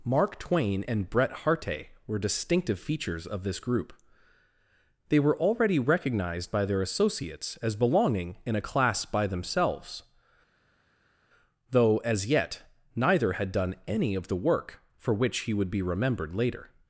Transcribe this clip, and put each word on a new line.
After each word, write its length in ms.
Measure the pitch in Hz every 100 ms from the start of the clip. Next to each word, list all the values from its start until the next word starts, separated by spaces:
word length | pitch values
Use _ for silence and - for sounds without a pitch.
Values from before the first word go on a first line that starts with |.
Mark 360 | 120 135 202 -
Twain 440 | - 175 107 95 -
and 220 | 110 95
Bret 220 | 113 131 -
Harte 460 | - 165 - 76 - - -
were 100 | 107
distinctive 640 | 98 - - 175 175 95
features 480 | - - - 82 85
of 160 | 98
this 160 | 98 92
group. 320 | - 120 - - _ _ _ _ _ _ _ _ _ _ _
They 100 | 151
were 180 | 143 -
already 400 | 175 233 220 165
recognized 760 | 123 175 135 113 87 85 87
by 120 | 107
their 180 | 98 98
associates 760 | 92 - 202 - 82 76 - -
as 180 | 113 107
belonging 640 | 120 170 226 101 87 - -
in 100 | 104
a 60 |
class 420 | - 139 123 101
by 240 | - 104 104
themselves, 760 | 92 - 185 156 73 - - - _ _ _ _ _ _ _ _ _ _ _ _ _ _ _ _
though 260 | 127 113 107
as 300 | 117 107 101
yet 340 | 143 82 - - _ _
neither 380 | - 131 185 107
had 180 | - 98
done 260 | 98 92 - -
any 260 | 110 139
of 140 | 95 87
the 80 | 92
work 440 | 127 135 - - _ _
for 160 | -
which 280 | 104 120 -
he 140 | -
would 160 | 104 92
be 120 | 98
remembered 500 | 90 87 131 104 78
later. 360 | 92 123 78 - _